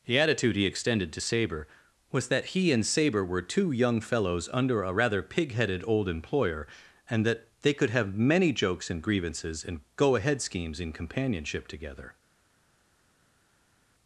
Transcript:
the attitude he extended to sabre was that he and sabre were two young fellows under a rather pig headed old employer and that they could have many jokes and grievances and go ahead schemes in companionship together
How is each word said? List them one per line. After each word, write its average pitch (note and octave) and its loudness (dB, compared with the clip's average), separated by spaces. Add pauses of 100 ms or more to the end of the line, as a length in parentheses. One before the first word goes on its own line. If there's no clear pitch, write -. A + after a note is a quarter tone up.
the B2 2
attitude C3+ 4
he G2+ 4
extended F#2 0
to - -8
sabre F2+ -2 (440)
was C3 -2
that C3 0
he F3+ 0
and A2+ 2
sabre A#2 2
were F2+ -2
two F3+ 0
young A#2+ 2
fellows F#2 0
under B2+ 0
a F#2 -4
rather G#2 2
pig D3+ -2
headed G2+ 0
old G#2+ 2
employer F2 -2 (440)
and A2+ 2
that - -2 (140)
they D3 4
could C3+ 0
have G#2 0
many D3 4
jokes F#2 -2
and F2 -4
grievances E2+ -2
and F2 -6 (160)
go C#3 6
ahead B2+ 0
schemes E2 -6
in E2 -6
companionship F2 -4
together C#2+ -14 (1900)